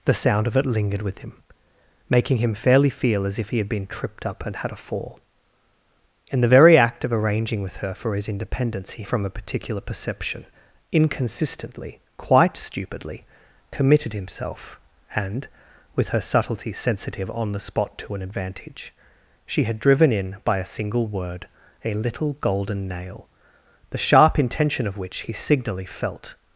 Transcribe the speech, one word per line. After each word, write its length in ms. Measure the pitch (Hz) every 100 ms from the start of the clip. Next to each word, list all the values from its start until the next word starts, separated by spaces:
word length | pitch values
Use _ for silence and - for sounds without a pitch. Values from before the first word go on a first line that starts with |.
The 80 | -
sound 320 | - 131 104 107
of 100 | 113
it 80 |
lingered 380 | 135 110 104 98
with 160 | 104 -
him, 240 | 110 - _ _ _ _ _ _ _
making 280 | 127 - 123
him 180 | 117
fairly 340 | 107 127 131 143
feel 340 | - 123 104
as 140 | 98 98
if 140 | 104
he 80 | 117
had 100 | 104
been 160 | 107
tripped 400 | 98 - - -
up 200 | 107 92
and 100 | - 101
had 140 | 117
a 40 |
fall. 440 | 104 - 110 - - _ _ _ _ _ _ _ _ _ _ _
In 100 | 131
the 60 | 120
very 320 | 127 165 156
act 260 | 117 -
of 80 | 123
arranging 500 | 113 107 107 110 107
with 160 | 95 -
her 160 | 98
for 220 | 95 113 101
his 140 | 104
independence 640 | 101 98 - 120 107 92
he 120 | -
from 240 | 95 113 98
a 40 |
particular 520 | - - 110 - 104
perception, 640 | - 107 - 98 - - - _ _ _ _
inconsistently, 1080 | 156 156 - 120 - 151 - - - 80 - _ -
quite 380 | - 131 175 -
stupidly, 680 | - - 95 82 78 80 - - _ _ _
committed 420 | - 135 151 -
himself, 680 | 107 92 - - - - - _ _ _ -
and, 320 | 98 110 - - _ - _ -
with 140 | 117
her 120 | 113
subtlety 500 | - 123 - 113 110
sensitive 580 | 101 - 104 - - 98
on 220 | 117 107
the 60 | 101
spot 380 | - - 101 -
to 160 | -
an 80 | 98
advantage, 720 | 95 101 92 92 - - - _ _ _ _ _ -
she 180 | -
had 160 | 113 110
driven 320 | 139 139 156
in 240 | 107 95 98
by 140 | - 98
a 80 | 90
single 420 | - 104 120 110
word 400 | 101 90 90 - _ _ _
a 100 | 113
little 400 | 107 113 - 151
golden 540 | 139 113 98 98 101 95
nail, 400 | 90 90 - - _ _ _ _ _ _
the 80 | -
sharp 400 | - 135 156 -
intention 480 | 127 - 151 - 110
of 120 | 98
which 240 | 92 -
he 120 | -
signally 520 | 110 - 143 113 92 95
felt. 500 | - 98 - - - _